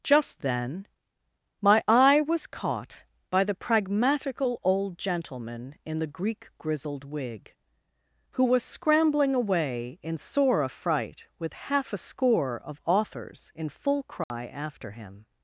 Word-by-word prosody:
Just 290 +1 +4
then 135 +9 -3 0.7
my 210 +2 +7
eye 270 +6 +8
was 325 +2 -1
caught - - -6 0.3
by 190 +1 +4
the 205 +1 -1
pragmatical 245 +6 +1
old 190 -1 +1
gentleman 130 -8 -5
in 160 0 -4
the 160 - -1
Greek 200 +9 -5
grizzled 150 -2 -4
wig, 135 -6 -8 0.8
who 255 - +3
was 250 0 +4
scrambling 305 -4 +3
away 160 - -1
in 165 0 -4
sore 260 - +2
affright 130 - -3
with 165 -1 -5
half 280 -3 -2
a 205 - -2
score 170 - +1
of 150 -1 -11
authors 205 +5 -1
in 160 -1 -5
full 280 - -1
cry 120 - -7
after 145 -6 -8
him. 105 -1 -15
185 Hz, 130 wpm, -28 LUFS, -, 0.8 s, eye